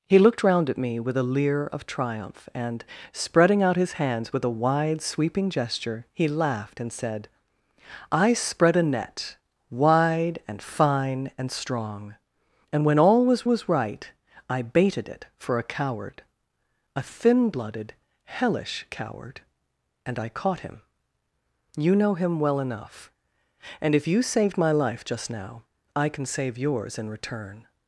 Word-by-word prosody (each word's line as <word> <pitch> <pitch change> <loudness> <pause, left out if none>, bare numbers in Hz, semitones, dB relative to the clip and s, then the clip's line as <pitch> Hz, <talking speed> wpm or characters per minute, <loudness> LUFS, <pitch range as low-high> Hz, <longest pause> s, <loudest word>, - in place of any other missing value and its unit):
He 195 0 +9
looked 225 +4 +6
round 180 -4 +4
at - - -2
me 120 -2 -3
with 130 +2 -4
a 130 - +2
leer 140 +3 0
of - - -9
triumph, 115 -7 -7
and, 120 -2 -6 0.3
spreading 190 +4 +5
out 180 -1 +3
his 180 -1 +1
hands 120 -7 -3
with 135 - -2
a 125 - +1
wide 140 +7 0
sweeping 165 +7 -1
gesture, 120 -6 -4
he 165 - +1
laughed 145 -9 -3
and 120 -1 -7
said: 110 -4 -7 0.8
"I 215 +5 +5
spread 170 -6 +3
a 175 - +5
net, 135 -8 -3 0.3
wide 165 +5 +3
and 105 -1 -11
fine 135 -3 0
and 130 -1 -6
strong, 105 -5 -6 0.6
and 150 0 +1
when 150 0 +5
all 210 +10 +7
was 245 -1 +2
was 235 -6 +1
right 110 -12 -1 0.4
I 125 0 -2
baited 170 +12 +2
it - - -15
for - - -2
a - - -5
coward - - -6 0.7
a - - -3
thin 240 0 +3
blooded, 110 - -8 0.3
hellish - - -3
coward - - -11 0.7
and 125 0 -6
I 110 - -5
caught 185 +8 -3
him. 115 -1 -14 1.0
You 170 +6 +3
know 205 0 +3
him 170 -3 -1
well 145 -2 +2
enough; 120 -6 -8 0.7
and 155 -1 +2
if 145 - +2
you 185 +8 +3
saved 215 -7 +1
my 160 -3 +3
life 135 -6 0
just 120 -1 -6
now, 115 +1 -11 0.3
I 145 +1 +1
can 145 -2 -8
save 130 -2 -4
yours 135 -2 -3
in 110 -1 -7
return. 110 0 -11
145 Hz, 155 wpm, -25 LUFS, 120-170 Hz, 1.0 s, He